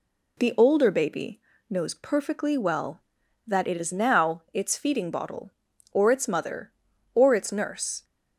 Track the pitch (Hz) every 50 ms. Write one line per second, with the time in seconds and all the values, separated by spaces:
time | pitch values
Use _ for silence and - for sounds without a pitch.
0 | _ _ _ _ _ _ _ _ 240 240 - - 226 262 311 302 277 208 165 175
1 | 156 151 - - - - 202 _ _ _ _ _ _ _ 196 180 160 - - _
2 | - - 294 294 285 - 302 - - 294 294 269 202 175 160 147 147 139 156 -
3 | _ _ _ _ _ _ _ _ _ 226 202 190 - - 180 170 170 - 185 190
4 | 220 262 240 180 160 165 165 170 _ _ - 180 202 - - - - 285 285 247
5 | 180 170 156 131 - - - - - - _ _ _ _ _ _ _ _ _ 190
6 | 202 220 262 262 - - 190 165 - - - - - _ _ _ _ _ _ _
7 | _ _ _ 226 254 277 240 196 190 - 202 202 202 - - - - - - -
8 | _ _ _ _ _ _ _